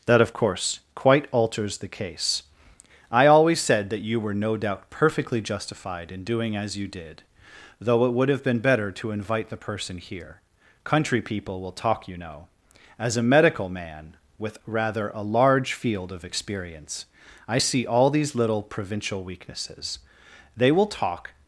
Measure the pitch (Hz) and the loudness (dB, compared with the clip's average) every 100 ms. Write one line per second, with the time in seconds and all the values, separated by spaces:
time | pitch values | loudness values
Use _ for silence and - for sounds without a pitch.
0 | - 117 110 - 110 90 - - _ - | 6 6 6 2 -2 0 -6 -6 _ 2
1 | 131 143 143 123 113 - 104 - 92 - | 6 6 4 0 0 -2 -6 -6 -12 -8
2 | 95 80 - - - _ - _ _ _ | -10 -4 -4 -4 -8 _ -20 _ _ _
3 | _ 117 143 156 160 165 - 110 101 107 | _ 6 8 8 6 2 2 2 2 -6
4 | 107 117 107 101 107 110 107 95 - - | -2 -2 -2 -2 -2 -2 -2 -6 -10 0
5 | 156 156 139 120 101 101 - - 95 87 | 2 2 -2 -4 -2 -6 -8 -12 -10 -10
6 | 85 95 92 117 113 104 104 98 98 95 | -10 -10 -4 -2 -2 -4 -6 -6 -8 -10
7 | 80 78 _ _ - - - _ 104 120 | -14 -18 _ _ -20 -20 -20 _ 2 4
8 | 123 123 131 131 135 120 135 123 101 90 | 4 4 2 2 0 0 2 2 0 -6
9 | 113 104 98 113 - 107 - 101 - 90 | -6 -6 -4 -4 -4 -10 -10 -8 -10 -12
10 | - 95 76 - _ _ _ _ - 151 | -12 -14 -14 -20 _ _ _ _ 0 0
11 | 151 120 - 104 - 92 92 - 113 110 | 2 -2 -2 -8 -6 -10 -10 -4 -2 -2
12 | - 87 82 76 87 _ _ _ - - | -4 -14 -14 -16 -20 _ _ _ -20 -6
13 | 120 117 117 147 160 - 95 90 85 78 | -2 0 6 6 6 2 -6 -8 -10 -14
14 | 78 - _ _ 107 - - 110 110 107 | -18 -20 _ _ -10 -10 -4 -2 0 -2
15 | 104 110 104 113 135 131 123 - 123 101 | -4 -6 -2 4 6 4 0 -4 -2 -2
16 | 90 92 90 - - 101 87 78 73 - | -6 -10 -8 -8 -6 -8 -8 -14 -12 -14
17 | - _ - - - 123 - 131 110 117 | -14 _ -20 -20 -4 -2 0 0 2 4
18 | 135 151 147 123 113 107 101 - 95 107 | 4 2 -2 0 0 0 -4 -10 -6 -6
19 | - 98 92 90 - 90 - - - - | -6 -8 -8 -14 -14 -12 -12 -10 -12 -12
20 | _ _ - - _ 107 127 165 208 - | _ _ -20 -20 _ 2 4 4 0 0
21 | 95 85 - _ | -4 -4 -12 _